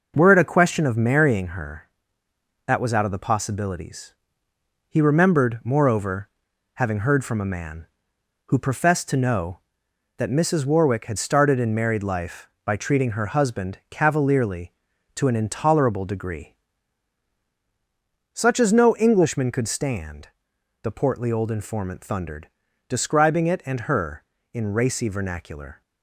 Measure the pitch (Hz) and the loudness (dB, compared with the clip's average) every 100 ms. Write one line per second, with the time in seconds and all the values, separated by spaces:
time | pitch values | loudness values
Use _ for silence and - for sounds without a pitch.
0 | _ 135 180 185 160 185 175 - 147 113 | _ 4 6 8 6 4 2 2 -2 0
1 | 113 143 156 104 90 82 73 78 _ _ | 2 4 4 2 -4 -8 -10 -14 _ _
2 | _ _ _ _ _ _ - 117 117 110 | _ _ _ _ _ _ -4 -2 0 0
3 | 104 95 - 107 - 101 101 85 80 - | -2 -4 -2 -2 -2 -4 -4 -6 -12 -16
4 | - _ _ _ _ _ _ _ _ 156 | -20 _ _ _ _ _ _ _ _ 2
5 | 147 151 190 160 123 113 113 143 139 110 | 4 6 4 4 2 -2 -2 2 2 2
6 | 98 95 101 _ _ _ _ - 117 107 | -2 -6 -8 _ _ _ _ -4 -2 -2
7 | 117 143 - 110 98 90 80 80 82 _ | 0 0 0 -4 -4 -6 -10 -14 -18 _
8 | _ _ _ _ _ 135 139 123 170 175 | _ _ _ _ _ -2 -2 0 0 0
9 | - 139 123 110 85 90 _ _ _ _ | -2 -2 0 -2 -4 -10 _ _ _ _
10 | _ _ 113 135 170 170 131 160 156 117 | _ _ -2 -2 0 -2 0 2 2 0
11 | - 104 - 143 143 131 117 110 113 110 | -4 -8 0 2 4 2 0 0 0 -2
12 | 98 92 85 - - _ - 104 - 139 | -2 -4 -6 -12 -20 _ -6 -6 0 0
13 | 127 107 104 147 139 107 92 - _ - | 0 -2 -2 0 0 -2 -8 -10 _ 0
14 | 156 151 139 139 110 87 90 _ _ _ | 0 2 2 2 0 -6 -12 _ _ _
15 | _ - 135 113 110 - 156 156 131 98 | _ -2 0 0 -2 -2 2 4 2 0
16 | 95 95 92 80 - _ _ _ _ _ | -6 -6 -6 -10 -12 _ _ _ _ _
17 | _ _ _ _ _ _ _ _ _ _ | _ _ _ _ _ _ _ _ _ _
18 | _ _ _ - 233 240 220 233 240 - | _ _ _ 0 0 2 4 6 6 4
19 | 226 208 160 - 127 135 117 - 143 110 | 4 4 4 2 -2 -2 -4 -4 -4 -6
20 | 78 76 - _ _ _ _ _ 113 - | -8 -14 -20 _ _ _ _ _ -10 -2
21 | 135 - 120 113 113 107 - 110 92 90 | -2 -2 -4 -2 -2 -6 -6 -6 -6 -8
22 | - 104 80 76 - _ _ _ _ 123 | -6 -6 -6 -10 -16 _ _ _ _ -6
23 | - 151 156 160 165 185 - 127 110 131 | 0 2 4 2 -2 -2 -4 -8 -2 -2
24 | 78 73 _ _ _ 120 107 104 127 - | -2 -10 _ _ _ -6 -4 -2 -2 -2
25 | 117 98 95 87 - 73 69 - _ _ | -6 -4 -6 -8 -12 -16 -16 -20 _ _